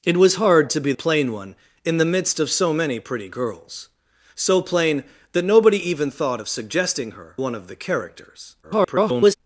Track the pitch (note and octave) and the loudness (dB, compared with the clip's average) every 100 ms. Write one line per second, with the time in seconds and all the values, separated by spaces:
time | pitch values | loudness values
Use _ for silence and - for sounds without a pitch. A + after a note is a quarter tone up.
0 | - F3 F#3+ F3+ G#3+ E3 C#3 D3+ C#3 B2+ | 0 4 4 4 4 4 4 -2 -2 -2
1 | E3 D#3 C3 G#2+ F#2+ - _ _ E3 E3 | 0 0 0 -6 -12 -20 _ _ -4 0
2 | D#3+ F#3 - - D3 - F3+ D#3 D#3+ A#2 | 0 0 -2 -4 -2 0 -2 0 -4 -6
3 | - B2 F#2+ A#2 A#2+ F2+ - - - _ | -8 -10 -8 -6 -8 -8 -18 -20 -20 _
4 | _ _ _ - - F#3 E3+ F3 E3 C#3+ | _ _ _ -6 0 0 0 0 0 -2
5 | - _ _ F3 F3+ A3 A3 G3+ F3 D#3 | -6 _ _ 0 4 6 6 2 -2 -2
6 | D3 - C#3+ A#2+ G#2 - G#2+ D#3+ F3+ - | -4 -2 -4 -4 -6 -10 -4 -4 -2 -4
7 | A2+ G2 E2 - C3 A2+ F#2 F#2+ - D3+ | -8 -12 -18 -8 -6 -6 -12 -16 -6 -6
8 | F2 - - - - _ - A3 F3+ - | -6 -16 -20 -20 -20 _ -6 -2 0 0
9 | G#3+ A#3 G#3 - | 0 4 4 4